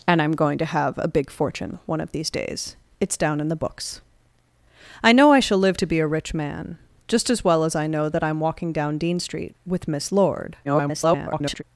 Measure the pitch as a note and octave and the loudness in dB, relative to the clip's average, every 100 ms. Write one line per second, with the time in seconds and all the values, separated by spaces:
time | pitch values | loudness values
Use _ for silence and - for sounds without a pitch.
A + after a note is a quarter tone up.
0 | - E3+ D3+ D#3 D3+ C#3+ D3+ D#3 C#3+ - | 2 2 2 2 0 0 -2 -2 -2 -2
1 | E3 D#3 C3+ - D3 - F2+ - - D#3+ | -2 -2 -2 -4 -4 -4 -10 -12 -6 -6
2 | D#3+ - D#3+ - - - - - _ _ | -4 -6 -6 -6 -8 -8 -10 -14 _ _
3 | F#3+ - D#3 D3 D3+ D#3+ A2 - - - | -6 -2 -2 0 -2 -4 -6 -6 -14 -14
4 | _ _ _ _ _ _ _ _ - - | _ _ _ _ _ _ _ _ -20 0
5 | A3+ A#3+ D4 C#4 - G3 F#3+ F3+ E3+ D#3+ | 4 8 8 8 4 4 2 2 0 0
6 | D#3 D#3 - D#3+ D3 E3 - E3 _ _ | 0 -2 -4 -6 -6 -8 -10 -14 _ _
7 | - A#3 - A#3 F#3 E3 D#3+ D#3+ D3+ D#3 | -2 0 2 2 4 4 2 0 -2 -2
8 | D3+ D#3+ D#3 D#3 D#3+ D#3+ E3+ D#3 D3 D3+ | 0 0 -2 -2 -2 -4 -6 -2 -2 -2
9 | E3+ F3 - D#3+ F3 - F3 F3+ - D3 | -2 -2 -4 -8 -10 -14 -6 -4 -4 -6
10 | - D3 F3+ - - - C#3+ D3 C#3+ D3+ | 0 2 2 0 -8 -10 0 0 0 0
11 | E3 C#3 - D3+ C#3+ - - | 2 2 -2 -4 -4 -6 -12